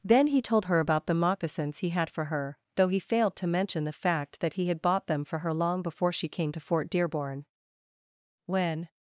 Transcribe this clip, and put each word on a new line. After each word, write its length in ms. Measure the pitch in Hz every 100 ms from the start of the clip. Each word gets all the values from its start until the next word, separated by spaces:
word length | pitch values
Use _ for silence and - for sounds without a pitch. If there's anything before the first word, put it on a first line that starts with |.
Then 240 | 190 240 294
he 140 | 277
told 240 | - 220
her 140 | 180 165
about 260 | 156 156
the 80 | -
moccasins 680 | 165 170 196 160 - 147 -
he 100 | 175
had 200 | 175 165
for 160 | -
her, 320 | 151 151 139 - _
though 120 | - 185
he 120 | 190
failed 360 | - 226 220 -
to 100 | 175
mention 360 | 175 196 165
the 100 | 151
fact 460 | - 180 165 143 -
that 140 | 165
he 140 | - 180
had 140 | 165
bought 260 | 175 190 -
them 160 | 147
for 160 | 147 156
her 140 | 165
long 280 | 160 170 185
before 300 | 170 - 175
she 160 | 170 160
came 240 | - 151
to 80 | 151
Fort 300 | - 165 151
Dearborn. 560 | 180 175 151 139 135 147 _ _ _ _ _ _ _ _ _
"When 460 | - 190 175 160 170 _ _